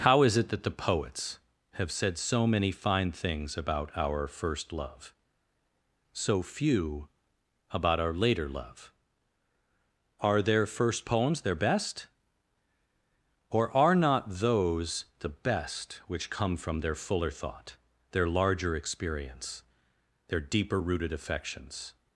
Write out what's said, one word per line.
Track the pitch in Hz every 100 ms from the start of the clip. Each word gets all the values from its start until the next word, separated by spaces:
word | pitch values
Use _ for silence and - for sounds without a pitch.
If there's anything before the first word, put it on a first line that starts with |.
How | 131 139
is | 135
it | 107 107
that | 104
the | - -
poets | - 85 - - - - _ _ _
have | - 90
said | - 104 85
so | - 120 117
many | 107 98
fine | 92 - 95 92
things | - 92 76 73
about | - 76 76 76
our | - 73 73
first | 71 - 87 73 -
love, | 80 69 - - _ _ _ _ _ _ _ _ _ _
so | - - 98
few | 90 - 151 113 80 73 73 _ _ _ _ _ _
about | 95 85 82
our | 82
later | 82 117 101 73
love? | 69 62 - - _ _ _ _ _ _ _ _ _ _ _ _ _
Are | 104 104
their | 101 110
first | 101 - 117 113
poems | - 117 127 165
their | 101 82
best? | 104 202 - - - _ _ _ _ _ _ _ _ _ _ _ _ _ _
Or | 113 113 135
are | 156
not | 180 156 131 - 90
those | 117 113 90 82 85 - - _
the | 80
best | 76 127 101 76 - - - -
which | 87 -
come | - 98 87
from | - 78
their | 80
fuller | 78 - 92 82
thought, | - 73 - - - _ _ _
their | 95
larger | 85 87 95 92 87
experience, | 80 - - 87 76 67 64 - - _ _ _ _ _ _ -
their | 87
deeper | 73 107 101 98
rooted | 87 87 82
affections? | 78 - 80 - - 71 - - _ _